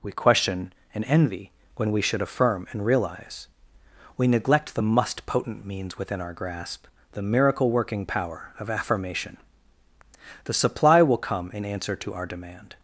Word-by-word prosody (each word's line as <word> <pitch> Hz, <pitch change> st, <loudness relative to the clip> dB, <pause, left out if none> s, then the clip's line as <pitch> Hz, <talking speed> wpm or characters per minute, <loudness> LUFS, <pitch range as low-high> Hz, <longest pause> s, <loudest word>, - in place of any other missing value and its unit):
We -, -, -7 dB
question 90 Hz, 0 st, +3 dB, 0.2 s
and 110 Hz, 0 st, -4 dB
envy 145 Hz, -, +2 dB, 0.2 s
when 110 Hz, -1 st, -1 dB
we 105 Hz, 0 st, +1 dB
should 105 Hz, +1 st, 0 dB
affirm 105 Hz, -3 st, 0 dB
and 105 Hz, -2 st, -6 dB
realize. 110 Hz, -8 st, -1 dB, 0.7 s
We 125 Hz, -, +2 dB
neglect 130 Hz, +6 st, +3 dB
the -, -, 0 dB
must 110 Hz, +1 st, +1 dB
potent 115 Hz, -4 st, -4 dB
means 95 Hz, -2 st, -9 dB
within 95 Hz, 0 st, -5 dB
our 85 Hz, -1 st, -8 dB
grasp 85 Hz, 0 st, -8 dB, 0.3 s
the 105 Hz, -, -7 dB
miracle 130 Hz, +4 st, +3 dB
working 110 Hz, -4 st, -1 dB
power 85 Hz, -2 st, -5 dB
of -, -, -8 dB
affirmation. 90 Hz, -2 st, -3 dB, 1.1 s
The -, -, -5 dB
supply 160 Hz, +3 st, +6 dB
will 130 Hz, -8 st, +5 dB
come 90 Hz, -5 st, -5 dB
in 105 Hz, -1 st, -7 dB
answer 100 Hz, 0 st, -4 dB
to 100 Hz, -, -8 dB
our 90 Hz, 0 st, -6 dB
demand. 90 Hz, 0 st, -13 dB
105 Hz, 160 wpm, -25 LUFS, 90-120 Hz, 1.1 s, supply